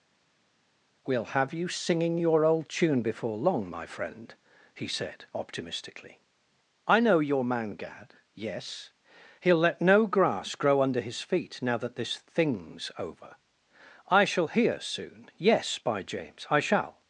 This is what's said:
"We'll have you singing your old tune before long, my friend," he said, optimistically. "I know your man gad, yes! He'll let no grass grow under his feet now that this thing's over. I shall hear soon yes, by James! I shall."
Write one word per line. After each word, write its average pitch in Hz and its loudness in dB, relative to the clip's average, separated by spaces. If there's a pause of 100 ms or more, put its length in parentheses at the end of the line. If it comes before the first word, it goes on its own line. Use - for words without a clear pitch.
(1040)
"We'll 127 0
have 135 0
you 170 -4
singing 170 0
your 160 2
old 160 2
tune 147 2
before 110 -4
long, 123 0
my 85 -10
friend," - -10 (420)
he 110 -8
said, - -8
optimistically. - -10 (680)
"I 208 4
know 208 6
your 139 0
man 113 -2
gad, - -14 (180)
yes! - -10 (480)
He'll 180 4
let 160 2
no 196 6
grass 151 0
grow 143 4
under 131 2
his 117 -8
feet - -4
now 123 0
that 120 -6
this - -6
thing's 113 -4
over. - -10 (720)
I 196 6
shall 170 0
hear 180 2
soon 90 -10
yes, 202 0
by 104 -2
James! - -12
I 147 4
shall." - 0